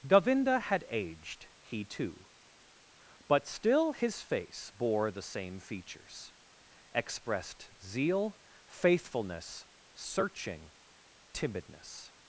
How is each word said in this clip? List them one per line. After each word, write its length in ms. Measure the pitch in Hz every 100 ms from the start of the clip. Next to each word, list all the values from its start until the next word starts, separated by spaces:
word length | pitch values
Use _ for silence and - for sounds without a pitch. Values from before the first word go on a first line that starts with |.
Govinda 540 | 135 196 196 269 262 262
had 260 | - 185 -
aged, 580 | 117 87 80 80 - - -
he 260 | - 104
too, 460 | 104 - 110 - - - - - - - - - - - -
but 180 | 143
still 460 | - - 214 285 320
his 300 | - 240 -
face 500 | - 113 87 - -
bore 400 | - 120 107 107
the 100 | 98
same 380 | - 107 92 95
features, 760 | - 98 - - - - - - - - - - -
expressed 800 | 120 - - 117 101 - - - -
zeal, 580 | 98 110 151 190 214 - - -
faithfulness, 1000 | - - 180 175 - 123 98 85 - - - - -
searching, 800 | - - - 190 - 117 80 80 - - - - - -
timidness. 760 | - 143 95 - - - - - -